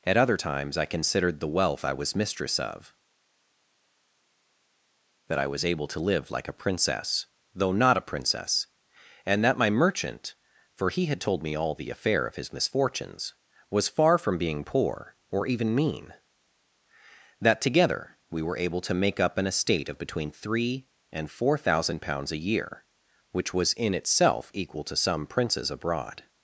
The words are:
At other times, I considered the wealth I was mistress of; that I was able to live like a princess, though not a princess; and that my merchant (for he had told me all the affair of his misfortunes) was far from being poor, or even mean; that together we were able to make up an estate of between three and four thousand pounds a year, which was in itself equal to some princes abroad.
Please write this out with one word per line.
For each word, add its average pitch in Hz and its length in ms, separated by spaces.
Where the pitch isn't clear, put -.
At 95 140
other 120 200
times, 71 420
I 78 80
considered 85 540
the 78 80
wealth 80 360
I 69 100
was 69 220
mistress 98 420
of; 53 360
that 73 120
I 69 80
was 71 180
able 80 240
to - 100
live 82 320
like 62 160
a - 120
princess, - 680
though 92 200
not 120 240
a - 100
princess; - 600
and 101 180
that 123 140
my 113 120
merchant 107 680
(for 92 160
he 185 180
had 143 120
told 92 240
me 78 100
all 78 220
the 64 140
affair 90 360
of - 120
his 67 160
misfortunes) - 800
was 101 200
far 160 280
from 98 200
being 78 260
poor, - 540
or 98 160
even 113 300
mean; 143 360
that 110 200
together 135 560
we 80 120
were 80 160
able 90 220
to 95 140
make 98 260
up 90 180
an 95 80
estate 92 420
of 71 80
between 78 360
three 120 560
and 78 180
four 139 260
thousand 82 440
pounds 71 320
a 78 40
year, 90 460
which - 240
was 90 200
in 107 200
itself - 580
equal 80 300
to 78 140
some 78 280
princes 117 460
abroad. 71 540